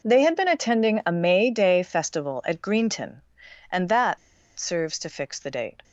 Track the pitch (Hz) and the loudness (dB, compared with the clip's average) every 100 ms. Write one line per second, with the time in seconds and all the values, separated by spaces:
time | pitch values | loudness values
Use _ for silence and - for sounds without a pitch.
0 | 220 247 302 339 370 330 226 226 220 214 | 6 6 6 2 0 0 0 2 2 0
1 | - 170 175 185 240 226 190 180 180 165 | 0 0 2 4 2 2 2 2 0 -4
2 | 160 160 143 131 - 165 - 214 226 - | -2 -6 -6 -6 -6 -6 -2 0 0 -4
3 | 117 131 _ _ - - - 180 180 226 | -10 -14 _ _ -20 -20 -6 -4 0 2
4 | 226 - _ _ _ - - 175 160 - | 0 -4 _ _ _ -12 -6 -4 -4 -6
5 | 165 - 139 - - 127 110 - _ | -10 -10 -10 -8 -8 -8 -8 -12 _